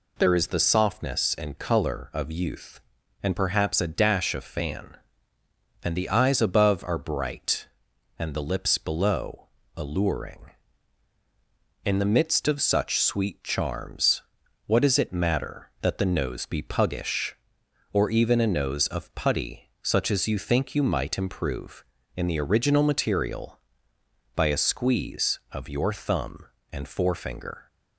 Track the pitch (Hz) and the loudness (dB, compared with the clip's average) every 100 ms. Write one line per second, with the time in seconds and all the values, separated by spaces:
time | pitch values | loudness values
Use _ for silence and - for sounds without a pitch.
0 | _ - 92 90 - 87 - 113 107 - | _ 0 4 4 2 0 2 4 2 0
1 | 71 62 - - 78 71 - 113 78 55 | -6 -2 -4 -4 -6 -8 2 2 2 -4
2 | - 78 73 82 85 57 - - _ _ | -6 -6 -4 -2 -2 -4 -14 -20 _ _
3 | _ _ 98 92 92 104 101 - 85 80 | _ _ -2 0 2 2 2 0 -2 2
4 | 107 98 - 71 - - 80 67 - - | 2 2 -2 -6 -6 -4 -4 -6 -12 -20
5 | _ _ _ _ _ _ _ _ 87 85 | _ _ _ _ _ _ _ _ -4 -2
6 | 92 107 131 139 107 104 107 95 - 82 | 0 2 2 2 2 6 4 4 -2 -4
7 | 73 71 65 - - - - _ _ _ | -2 -2 -2 -6 -6 -6 -6 _ _ _
8 | _ - 80 73 73 95 - - - 80 | _ -6 -4 -2 -2 -2 0 -2 -2 0
9 | 101 80 52 - _ _ _ - 73 80 | 2 0 -4 -10 _ _ _ -8 -4 0
10 | 101 64 53 - 55 _ _ _ _ _ | 0 0 -6 -14 -20 _ _ _ _ _
11 | _ _ _ _ _ _ _ _ 107 98 | _ _ _ _ _ _ _ _ 0 2
12 | 101 113 165 - - 143 - 78 - - | 4 4 2 0 0 0 0 0 0 0
13 | - 101 98 - - - 76 57 50 52 | 0 0 -2 -4 -6 -2 -2 -4 -8 -2
14 | - - _ _ _ _ - 113 139 131 | 0 0 _ _ _ _ 2 4 4 2
15 | 123 90 85 78 - - - _ 92 - | 0 0 2 2 -2 -10 -18 _ -2 2
16 | 95 85 65 62 - 78 - - 104 62 | 2 2 0 -4 -4 -4 -2 0 0 0
17 | - - - - _ _ _ _ _ 104 | -4 -4 -6 -10 _ _ _ _ _ 2
18 | 101 113 113 120 113 82 69 73 - 87 | 4 4 4 4 4 2 0 -2 -2 -4
19 | - - 139 98 58 - _ _ - 101 | -8 -4 -2 0 -4 -12 _ _ 0 0
20 | - 101 - 107 - 123 135 143 135 71 | 2 -2 0 -2 2 0 2 0 2 0
21 | 67 - 95 - 78 58 50 - _ _ | -2 -4 -4 -2 -4 -4 -8 -18 _ _
22 | _ - 90 78 71 110 143 147 147 147 | _ -4 -2 0 2 2 4 4 2 0
23 | - 92 60 55 53 - _ _ _ _ | 0 0 -2 -6 -10 -16 _ _ _ _
24 | _ _ _ - 78 73 - - 127 113 | _ _ _ 0 2 2 -2 0 0 0
25 | 58 - - - _ 69 69 71 90 101 | -2 -4 -4 -6 _ -10 -6 -2 -2 -2
26 | - 87 57 - - _ _ 71 73 - | -2 -2 -2 -12 -20 _ _ -8 -6 0
27 | 90 85 - 57 50 - - _ _ | 0 0 -6 -8 -10 -12 -20 _ _